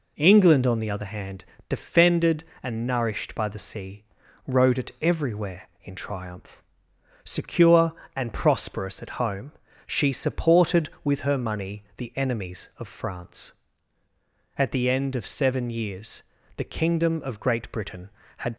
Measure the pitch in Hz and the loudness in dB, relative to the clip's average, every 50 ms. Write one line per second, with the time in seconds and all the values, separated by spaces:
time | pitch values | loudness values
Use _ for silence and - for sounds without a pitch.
0 | _ _ _ - 139 180 208 214 180 175 151 135 123 127 117 113 110 107 104 101 | _ _ _ 2 4 6 8 8 8 8 6 6 6 2 2 0 0 -4 -4 -4
1 | 110 95 101 104 98 98 95 98 - - - - _ _ - - - - - 170 | -6 -6 -6 -8 -8 -8 -10 -12 -14 -20 -20 -20 _ _ -6 -6 -6 0 4 4
2 | 170 175 175 170 165 165 160 151 - - - - - 127 113 113 117 123 127 120 | 4 6 4 4 2 2 0 0 -6 -16 -20 -10 -8 -6 -4 -4 -2 -2 0 0
3 | 117 113 104 - - - - - 107 107 107 104 - - - 110 95 95 98 101 | 0 -2 -2 -4 -8 -8 -4 -4 -4 -4 -2 -2 -2 -2 -2 -4 -8 -10 -12 -16
4 | _ _ _ _ _ _ _ _ _ - 127 127 131 131 123 127 120 - - _ | _ _ _ _ _ _ _ _ _ 0 2 4 4 4 4 2 -2 -6 -8 _
5 | 156 165 175 160 151 123 107 104 107 95 92 90 - _ _ _ _ - 95 - | 0 0 0 0 -2 -4 -4 -4 -6 -6 -8 -10 -16 _ _ _ _ -12 -12 -10
6 | - - 98 92 92 90 90 92 _ - - - _ _ _ _ _ _ _ _ | -8 -8 -8 -8 -8 -10 -12 -14 _ -20 -20 -20 _ _ _ _ _ _ _ _
7 | _ _ _ _ _ - - - - - - - 170 170 170 165 165 165 - - | _ _ _ _ _ -4 -4 -4 -4 -4 2 4 6 8 8 6 4 2 -4 -10
8 | - - _ 135 127 113 - - - 160 135 - - - - 110 95 95 - - | -20 -10 _ -6 -6 -4 -6 0 2 2 2 2 -2 -4 -4 -6 -6 -4 -6 -8
9 | - - - - 123 110 98 98 117 147 _ _ _ _ _ - _ - - - | -8 -8 -6 -4 -4 -4 -4 -6 -10 -14 _ _ _ _ _ -20 _ -6 -2 0
10 | - 139 131 - - 143 - - - 165 165 175 180 - - 170 156 - - - | 0 0 0 0 -2 -2 -2 0 4 6 6 6 6 4 2 0 0 -2 -12 -6
11 | _ 147 143 139 - 143 143 131 120 113 107 104 98 95 104 104 _ _ _ - | _ -2 0 0 0 -2 -2 0 0 -2 -2 -4 -4 -6 -8 -12 _ _ _ -10
12 | 123 117 _ 139 135 131 123 110 95 87 90 - - - _ - 120 - - - | -10 -8 _ -4 -2 -2 -2 -2 -4 -6 -6 -6 -8 -8 _ -12 -12 -12 -8 -6
13 | - 104 92 90 87 - - - - - _ _ _ _ _ _ _ _ _ _ | -6 -6 -6 -8 -12 -8 -6 -6 -6 -6 _ _ _ _ _ _ _ _ _ _
14 | _ _ _ _ _ _ _ _ _ _ _ - 139 - - 131 123 123 127 135 | _ _ _ _ _ _ _ _ _ _ _ -2 -2 0 0 0 0 2 0 0
15 | 139 139 127 120 - - - - 139 131 123 131 120 120 117 117 110 104 98 92 | 0 -2 -4 -2 -2 -2 0 2 2 2 2 0 -4 -4 -4 -4 -4 -4 -6 -6
16 | 107 - - - - _ _ _ _ _ - - 127 - - - 160 170 170 160 | -4 -4 -4 -4 -6 _ _ _ _ _ -8 -8 -8 -8 -4 -2 0 0 2 2
17 | 165 165 165 160 - 135 117 - - 131 117 117 - - - 113 98 - - 90 | 0 0 0 -2 -4 -8 -8 -2 -2 -2 -2 -2 -4 -6 -8 -6 -6 -6 -10 -12
18 | 90 98 _ _ - - - - - 123 113 | -14 -16 _ _ -20 -20 -16 -8 -6 -6 -4